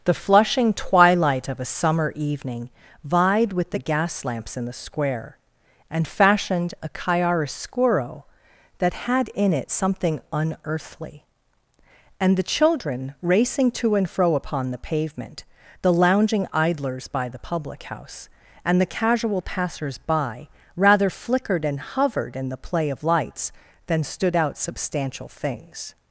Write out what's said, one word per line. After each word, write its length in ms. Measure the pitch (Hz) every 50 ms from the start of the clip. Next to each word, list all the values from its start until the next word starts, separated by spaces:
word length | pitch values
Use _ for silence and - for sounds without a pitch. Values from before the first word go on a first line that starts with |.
| _
The 100 | - 165
flushing 580 | - - - 196 202 220 - - 262 240 226 208
twilight 720 | - - - - 180 175 175 185 175 170 147 135 131 -
of 120 | - 127 127
a 60 | 127
summer 460 | - - - - 160 160 165 156 147 -
evening 560 | 147 151 147 147 139 - 131 120 117 120 123 _ _ - - - - -
vied 500 | 139 175 175 180 190 202 220 233 208 190
with 160 | 180 165 -
the 80 | -
gas 480 | 147 - - 151 151 165 170 - - -
lamps 320 | 135 120 113 110 - -
in 80 | 127 120
the 80 | 120 120
square, 640 | - - - - 156 147 139 127 113 113 - - _ _ _ _ _ _ _ _ _ _ _
and 160 | - 165 160
fashioned 680 | - - - 202 196 208 202 - - 190 175 175 175 - -
a 80 | - -
chiaroscuro 1400 | _ - - - 175 175 175 175 175 170 147 139 - - - - - 247 254 247 214 147 120 123 - 143 - _ _ _ _ _ _ _ _ _ _ _
that 260 | - 202 - - -
had 240 | - 247 262 254 - -
in 180 | - 202 196 170
it 160 | 139 - -
something 500 | - - 202 190 190 - - 165 156 - - _ -
unearthly; 920 | 151 156 160 156 - - 151 156 156 - - - _ 123 127 143 143 _ _ _ _ _ _ _ _ _ _ _ _ _ _ _ _ _ _ - _
and 160 | 185 185 190
the 60 | 175
children, 720 | 180 - - - 302 320 330 269 - 156 127 127 131 135 - _
racing 480 | - 170 180 202 247 - - - 262 247 240
to 200 | - - 226 208
and 160 | 202 190 -
fro 240 | - - 180 170 160
upon 380 | 139 - - - 135 127 127
the 80 | 123 120
pavement, 640 | - - 165 156 156 156 - - - - 151 - - _ - _ - - - -
the 100 | - 185
lounging 560 | 170 170 180 175 190 208 220 208 226 202 190 - -
idlers 540 | 151 156 170 170 147 139 135 127 131 -
by 200 | - - 135 127
the 120 | 123 127 123
public 440 | - - 170 170 143 139 127 - -
house, 460 | - 110 - - - - - - - - _ _ _ - - -
and 160 | - 180 180
the 140 | 185 - -
casual 480 | - 226 226 240 226 - 220 208 185
passers 560 | - - - 190 180 170 - - 156 139 131
by 500 | - _ - 160 156 143 120 110 123 147 - - - - _ _
rather 340 | 170 190 202 208 190 196 190
flickered 560 | - - - - 247 254 254 - 196 165 147
and 140 | 147 139 139
hovered 560 | - - - 254 277 269 - 143 117 120 120
in 140 | 131 135 131
the 80 | 131
play 340 | - - - - 165 156 147
of 120 | 139 - -
lights 480 | 160 170 160 123 98 - - - - - - _ _ _ _ _
than 160 | - 170 156 147
stood 320 | - - - 196 180 165
out 240 | 170 160 143 - -
substantial 680 | - - 117 - - - - 147 135 135 - - 120
things. 680 | 120 - - - 143 123 - - - - - - - - _ _ _